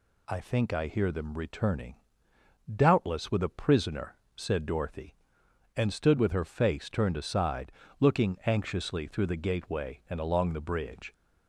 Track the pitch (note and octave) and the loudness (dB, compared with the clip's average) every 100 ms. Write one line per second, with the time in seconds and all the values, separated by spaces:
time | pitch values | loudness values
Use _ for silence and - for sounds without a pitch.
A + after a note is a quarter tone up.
0 | _ _ - G2 - B2 A#2 E2+ D#2+ - | _ _ -8 -8 0 0 2 0 -2 2
1 | F#2+ D#2 D2+ D#2 D#2+ - A2 E2+ B1 - | 0 0 -4 -6 -6 0 0 0 -6 -16
2 | _ _ _ _ _ _ - G#2 D3 F#3 | _ _ _ _ _ _ -12 4 6 6
3 | E2+ D#2+ - G2+ F2+ - - C3+ - D2 | 2 -4 0 0 0 -2 4 4 4 -6
4 | - _ _ - - F#2+ D2+ D#2+ D2 - | -10 _ _ -14 -2 -2 0 -4 -4 -8
5 | - _ _ _ _ _ _ - A2 - | -16 _ _ _ _ _ _ -2 -2 2
6 | D3+ C#3+ G#2+ F#2 E2 - A#2 D#2 - - | 4 4 4 2 -4 0 0 0 -4 0
7 | G#2 D2+ - G#2 E2+ C2 C2+ - - - | 0 0 -2 -2 0 -2 -10 -18 -20 2
8 | C#3 - G#2 F2+ - A2 - F#2 - E2+ | 2 4 0 0 0 0 0 -4 -4 -6
9 | D2 - F#2+ E2+ F2+ F2+ - D#2 C2+ C2+ | -6 -2 -2 -2 -2 -2 -2 -6 -4 -10
10 | _ E2+ D#2+ F2 F2+ D#2+ D2+ E2+ C2+ - | _ -6 0 0 0 -2 -4 -4 -4 -12
11 | - _ _ _ | -18 _ _ _